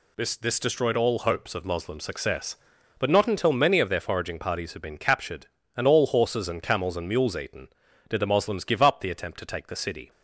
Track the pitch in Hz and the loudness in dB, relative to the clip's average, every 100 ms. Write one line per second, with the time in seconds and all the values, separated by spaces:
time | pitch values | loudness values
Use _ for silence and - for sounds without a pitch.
0 | _ - 113 - 117 - 120 - 120 113 | _ -6 -6 -4 -4 -2 -4 -2 0 2
1 | 117 117 113 98 - 87 85 85 - 78 | 2 2 0 -2 -4 -8 -2 -4 -4 -10
2 | - - 110 78 - - _ _ _ _ | -10 -4 -2 -2 -6 -14 _ _ _ _
3 | 131 185 220 208 170 127 156 190 107 90 | 4 4 4 2 2 4 4 4 2 0
4 | - 92 87 82 95 85 82 - 80 76 | 0 -2 -2 -6 -4 -4 -6 -10 -12 -4
5 | - 135 - 76 - _ _ - 127 156 | 0 0 0 -12 -14 _ _ 0 6 6
6 | 139 123 117 113 87 85 - 107 92 87 | 6 4 2 0 -4 -6 0 0 0 -4
7 | 87 117 127 85 69 65 65 _ _ _ | -2 0 0 -2 -10 -14 -20 _ _ _
8 | _ 107 101 104 104 95 - 107 139 - | _ -4 2 2 0 -6 -4 4 4 4
9 | 95 85 87 - - 85 - - - 73 | -8 -6 -10 -10 -10 -10 -10 -8 -8 -8
10 | 62 _ | -14 _